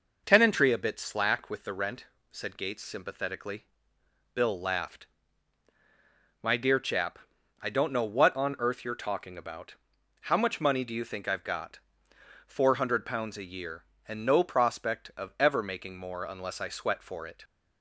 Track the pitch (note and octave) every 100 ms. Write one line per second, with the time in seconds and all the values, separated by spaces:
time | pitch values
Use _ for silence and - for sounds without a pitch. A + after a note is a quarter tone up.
0 | _ _ - G#3 A3+ - C#3 A2+ A2 -
1 | - G#2 G2+ A#2 - G#2 - F#2+ G2 A#2+
2 | - _ _ - G#2 F#2 F#2+ G#2+ - G2+
3 | F#2 - F#2 F#2 G#2 G#2 _ _ _ _
4 | _ _ _ - A#2 F#2 F#2 F2+ D#2+ -
5 | - _ _ _ _ _ _ _ _ _
6 | _ _ _ _ A2+ A#2+ C3 C3+ - G2
7 | E2+ - - _ _ _ G#2+ A#2+ D#3 C3
8 | A2 A2 E3 C#3 C#3 C#3 A#2+ B2 A#2+ A#2+
9 | - G2 F#2+ F2 E2 D#2+ - - _ _
10 | _ _ - F3 A3+ - D3+ C3 A#2+ A#2
11 | A#2 G#2 G2+ F#2+ - E2+ E2 - _ _
12 | _ _ - - _ - C3+ B2 B2+ A#2+
13 | - A#2+ A2 G2+ F#2 F#2 E2+ E2 _ _
14 | - G#2+ A#2 D3+ F3 B2+ A#2+ - A2+ A2+
15 | - - F#2+ - D3 C#3 G2+ F#2 F#2+ F#2
16 | F#2 F2+ F2+ F#2+ F#2 - F#2 - A#2 G2
17 | - F2 E2 - - _ _ _